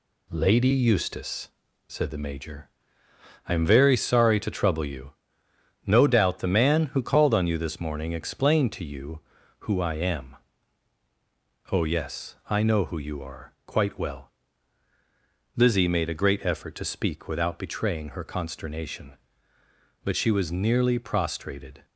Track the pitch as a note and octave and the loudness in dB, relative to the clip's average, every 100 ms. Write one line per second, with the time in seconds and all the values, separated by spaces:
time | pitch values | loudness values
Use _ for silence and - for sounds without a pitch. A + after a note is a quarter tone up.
0 | _ _ _ E2 E2+ A#2 B2+ C3+ A#2+ G2+ | _ _ _ 0 4 4 2 2 4 2
1 | - - - - - _ _ _ _ - | 0 -8 -10 -12 -12 _ _ _ _ -6
2 | D2 D2 D2 C#2+ D#2 D2 - _ _ _ | -6 -4 -6 -8 -12 -16 -18 _ _ _
3 | _ _ - - - E2+ E2 A#2 C#3 B2+ | _ _ -20 -18 -2 0 6 6 6 2
4 | - A#2+ A#2 G#2+ - - G2+ D#2+ D2+ C2 | 2 4 4 2 -2 0 0 0 -4 -6
5 | C#2 _ _ _ _ _ _ _ - G#2+ | -12 _ _ _ _ _ _ _ 2 4
6 | C#3 A#2 F#2+ F2+ F#2 G2+ C3 D#3 D#3 C3+ | 6 4 2 0 0 2 2 2 0 -2
7 | A#2 D3+ D3+ G#2+ F2 E2 D#2+ - E2 D2+ | 2 4 4 4 2 0 -2 -4 -6 -4
8 | E2 E2 - - C#3 D#3+ B2+ - D#2 C#2+ | -4 -6 -8 -2 2 2 0 -2 -8 -8
9 | C#2 D#2+ _ _ _ _ - F#2+ E2+ D#2 | -8 -12 _ _ _ _ -4 -2 0 -2
10 | F2+ D#2 C2+ - _ _ _ _ _ _ | -2 -4 -8 -20 _ _ _ _ _ _
11 | _ _ _ _ _ _ - F#2+ D#2+ E2 | _ _ _ _ _ _ -2 0 2 -2
12 | D2+ - - - - G#2 A2 A2 E2 E2 | -4 -10 -14 -18 -2 0 2 2 0 -4
13 | D2 C#2+ C2+ C2 - _ - - G#2 - | -6 -8 -10 -14 -18 _ -4 0 0 -2
14 | D#2+ C#2 - _ _ _ _ _ _ _ | -6 -6 -16 _ _ _ _ _ _ _
15 | _ _ _ _ _ - A#2+ G2 F2+ F2 | _ _ _ _ _ 2 4 4 2 2
16 | E2 E2 G2 G2+ F2+ E2 D#2+ - - - | -2 0 2 2 -2 -4 -6 -8 -8 -4
17 | G2 D#2 - D#2+ E2+ E2+ F#2+ - A2 E2 | -4 -4 -6 -2 -2 -4 -10 -4 -2 -2
18 | D2+ F2 E2 F#2 E2 - D#2+ D#2 D#2+ - | -6 -10 -8 -6 -6 -8 -8 -6 -8 -10
19 | C#2 - _ _ _ _ _ _ _ _ | -14 -20 _ _ _ _ _ _ _ _
20 | - F#2+ A2 G2+ E2 F2 G#2+ B2 B2 B2 | -4 0 0 0 0 -2 0 2 0 -2
21 | - G2 E2+ - - C#2 C2+ C#2+ _ | -2 -2 -2 -6 -10 -10 -12 -18 _